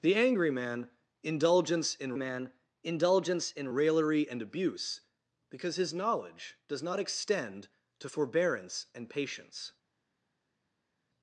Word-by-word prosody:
The 175 +4 +5
angry 225 -8 +5
man 120 -2 -3 0.3
indulgence 165 +1 +4
in 135 -2 -6
man 130 -1 -5 0.3
indulgence 175 +1 +3
in 140 -2 -7
raillery 155 +3 +3
and 120 -1 -6
abuse 335 - -3 0.5
because 175 -1 -5
his 175 -3 0
knowledge 230 - -3
does 145 +1 -5
not 180 +3 -2
extend 105 - -2 0.3
to - - -10
forbearance 150 - 0
and 120 -1 -11
patience. 140 0 -6
160 Hz, 110 wpm, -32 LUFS, 130-180 Hz, 0.5 s, The